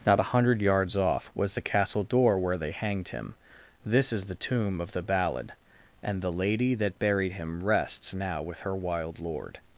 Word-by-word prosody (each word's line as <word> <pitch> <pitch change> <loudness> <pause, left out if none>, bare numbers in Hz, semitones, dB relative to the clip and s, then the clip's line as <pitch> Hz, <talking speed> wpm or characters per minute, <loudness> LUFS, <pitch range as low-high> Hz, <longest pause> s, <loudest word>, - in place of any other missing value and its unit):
Not 100 -1 +7
a - - +5
hundred 125 +1 +3
yards 95 -1 +3
off 95 -1 +1
was 100 0 0
the - - -3
castle 100 +1 +2
door 120 0 +4
where 90 0 0
they 75 -3 -4
hanged 100 -2 -3
him; - - -8 0.5
this 125 +4 +4
is 105 -4 -2
the 95 -2 -7
tomb 100 -8 -1
of 85 +3 -7
the 90 - -3
ballad, 95 +1 -1 0.5
and 100 -2 -3
the 90 -1 -1
lady 110 +8 +1
that 105 -4 -2
buried 100 -3 +2
him 85 -1 -6
rests 105 -1 +1
now 95 -5 -3
with 85 +3 -9
her 95 -1 -4
wild 85 -3 -4
lord. 85 -2 -7
95 Hz, 195 wpm, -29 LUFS, 90-105 Hz, 0.5 s, Not